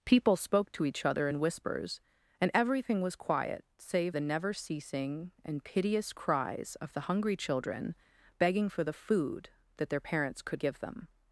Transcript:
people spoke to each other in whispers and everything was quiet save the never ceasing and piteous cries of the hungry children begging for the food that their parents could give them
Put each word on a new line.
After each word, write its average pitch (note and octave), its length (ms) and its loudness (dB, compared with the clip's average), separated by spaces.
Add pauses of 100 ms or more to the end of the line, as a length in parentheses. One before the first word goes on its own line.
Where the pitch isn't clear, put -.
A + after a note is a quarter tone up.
people A#3+ 300 8
spoke - 380 2
to E3 120 -2
each - 200 -4
other C#3+ 240 2
in C#3+ 120 -2
whispers - 600 -2 (400)
and F#3 140 2
everything A#3+ 480 2
was F3+ 140 -2
quiet - 500 -2 (120)
save F3 380 -2
the D3 80 0
never D#3+ 320 -2
ceasing D3 800 -6 (100)
and D3+ 220 -6
piteous G#3 480 0
cries - 680 -2
of - 120 -8
the - 80 -4
hungry G3+ 340 0
children B2 640 -4 (420)
begging F#3+ 300 4
for E3 160 -2
the D3+ 80 -2
food - 560 0 (280)
that D#3 120 -2
their C#3+ 120 -2
parents D3 400 -2
could - 220 -6
give C#3 200 -2
them - 280 -8 (240)